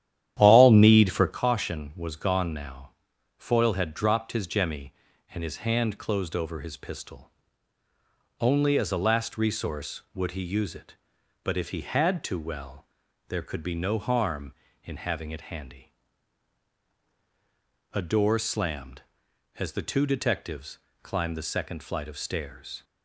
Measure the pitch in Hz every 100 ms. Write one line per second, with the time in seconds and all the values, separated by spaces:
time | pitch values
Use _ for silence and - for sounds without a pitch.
0 | _ _ _ - 104 113 131 107 107 110
1 | 101 - 92 - 127 117 - 80 73 85
2 | 85 76 98 92 87 76 71 67 67 _
3 | _ _ _ _ - 120 117 95 82 76
4 | 107 113 - 117 92 104 87 73 69 _
5 | _ _ _ 85 82 - 113 117 113 -
6 | - 101 87 87 80 80 76 - - 78
7 | - 67 - _ _ _ _ _ _ _
8 | _ _ _ _ 117 143 147 143 92 92
9 | 101 113 110 - 110 101 87 76 73 -
10 | _ 95 92 92 87 101 98 - - -
11 | _ _ _ _ - 92 - 87 - 131
12 | 165 185 - 90 78 73 67 69 _ _
13 | _ _ _ 90 82 87 82 85 90 110
14 | 110 123 98 73 71 - _ _ - 78
15 | 87 80 78 80 - 80 69 - - _
16 | _ _ _ _ _ _ _ _ _ _
17 | _ _ _ _ _ _ _ _ _ 104
18 | 85 107 104 113 - - 87 73 67 64
19 | _ _ _ _ _ - 92 - 85 135
20 | 143 135 127 98 - 73 71 - _ _
21 | - 92 85 80 76 - 85 82 - 82
22 | 71 73 - 87 69 - - - _ _